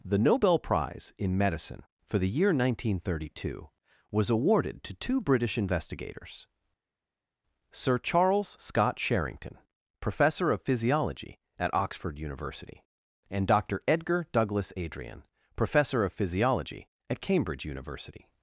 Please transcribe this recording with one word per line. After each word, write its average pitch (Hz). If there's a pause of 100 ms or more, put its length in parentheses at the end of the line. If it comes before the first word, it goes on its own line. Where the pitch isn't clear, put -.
The 95
Nobel 175
prize -
in 92
medicine 95 (200)
for -
the 92
year 160
nineteen 123
thirty 80
two - (400)
was 107
awarded 120
to -
two 262
British 123
investigators, - (1200)
Sir 127
Charles 185
Scott -
Sherrington, - (420)
professor 156
of 104
physiology 120 (200)
at 90
Oxford 90
University, 71 (440)
and 98
Doctor 104
Edgar 165
Douglas 104
Adrian, 65 (320)
professor 120
of 90
physiology 95 (220)
at 123
Cambridge 92
University. 67 (140)